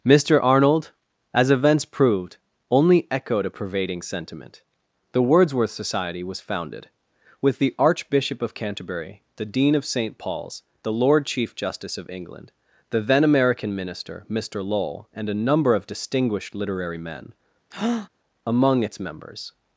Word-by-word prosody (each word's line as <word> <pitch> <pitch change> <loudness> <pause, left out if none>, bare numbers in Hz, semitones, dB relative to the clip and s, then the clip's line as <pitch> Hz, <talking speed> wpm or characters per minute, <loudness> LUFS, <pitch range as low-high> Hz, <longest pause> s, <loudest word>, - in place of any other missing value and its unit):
Mister 145 +3 +6
Arnold, 140 +5 +4 0.4
as 125 +3 +4
events 150 +2 +4
proved, 105 -13 +1 0.3
only 165 +7 +6
echoed 130 -6 -1
a 95 - -4
pervading 95 -3 -5
sentiment. - - -10 0.5
The 125 - +2
Wordsworth 135 - +4
Society 90 -4 -5
was 95 +1 -7
founded, - - -7 0.5
with 135 -1 +1
the 135 - +1
Archbishop 140 -6 +1
of 120 -2 -4
Canterbury, 105 -3 -8
the 110 - -6
Dean 135 +8 +2
of 145 -1 -1
Saint 115 -4 -3
Paul's, - - -8 0.2
the 110 - -4
Lord 135 +6 +3
Chief 120 -3 -3
Justice - - -6
of - - -14
England, 90 -1 -13 0.4
the 115 - 0
then 135 +7 +4
American 125 -8 +3
Minister 95 +2 -9
Mister 110 -2 -5
Lowell 105 +1 -4
and 110 -1 -7
a 105 +1 -2
number 140 -1 +4
of 100 -1 -4
distinguished 125 -7 -3
literary 95 -4 -5
men, 80 -4 -12 1.1
among 125 +1 +3
its 105 -1 -7
members. 85 -5 -11
115 Hz, 145 wpm, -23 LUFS, 100-135 Hz, 1.1 s, Mister